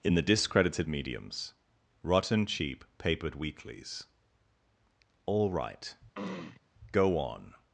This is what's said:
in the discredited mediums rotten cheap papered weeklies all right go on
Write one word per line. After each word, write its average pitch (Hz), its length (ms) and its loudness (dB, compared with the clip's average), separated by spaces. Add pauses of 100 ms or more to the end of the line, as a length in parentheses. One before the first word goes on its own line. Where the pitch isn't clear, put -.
in 87 120 4
the 85 60 6
discredited 90 680 2
mediums 64 680 -8 (480)
rotten 95 440 2
cheap 69 380 -6 (140)
papered 80 360 -2
weeklies - 720 -10 (1200)
all 104 240 2
right 64 440 -6 (960)
go 95 280 4
on 55 360 -8 (200)